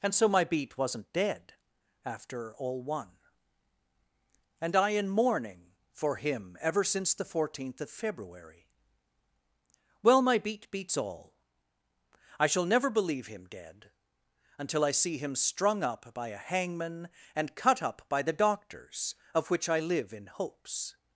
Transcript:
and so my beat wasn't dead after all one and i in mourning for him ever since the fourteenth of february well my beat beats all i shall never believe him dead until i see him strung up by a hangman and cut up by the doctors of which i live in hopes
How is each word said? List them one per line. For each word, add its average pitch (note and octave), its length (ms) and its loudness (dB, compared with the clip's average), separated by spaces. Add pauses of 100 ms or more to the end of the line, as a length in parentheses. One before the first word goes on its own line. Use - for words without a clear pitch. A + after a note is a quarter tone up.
and A3 140 0
so A3+ 120 6
my G3 160 6
beat D3+ 340 -2
wasn't B2+ 360 -2
dead F3 400 -2 (500)
after A2+ 520 -8
all B2+ 260 -4
one C3 360 -6 (1400)
and E3+ 160 -2
i G3 140 4
in G#3 200 0
mourning F#3 640 0 (220)
for D3 220 0
him G#2+ 440 -4
ever E3 240 2
since F#3+ 300 0
the F3+ 120 -2
fourteenth C3+ 560 -4
of C#3+ 80 -6
february F2+ 800 -10 (1300)
well B3+ 220 8
my B3 160 4
beat G#3 320 -8
beats F#3+ 260 -4
all G2 380 -6 (1040)
i D3+ 80 6
shall F3 180 2
never A#3+ 240 4
believe F3+ 380 0
him F#2+ 180 -14
dead F2+ 460 -16 (680)
until D3+ 260 0
i C#3+ 80 4
see D#3+ 260 0
him C#3 180 -6
strung G3+ 480 0
up A#2+ 300 -6
by A#2+ 160 -4
a G2+ 80 -8
hangman E3+ 720 -4 (260)
and D3+ 200 -2
cut B3 260 2
up C3+ 280 -4
by C#3 120 2
the D3 120 0
doctors - 840 -2 (180)
of D#3+ 160 2
which F3 180 2
i E3 120 2
live D#3 340 -2
in G2+ 140 -14
hopes - 680 -8 (200)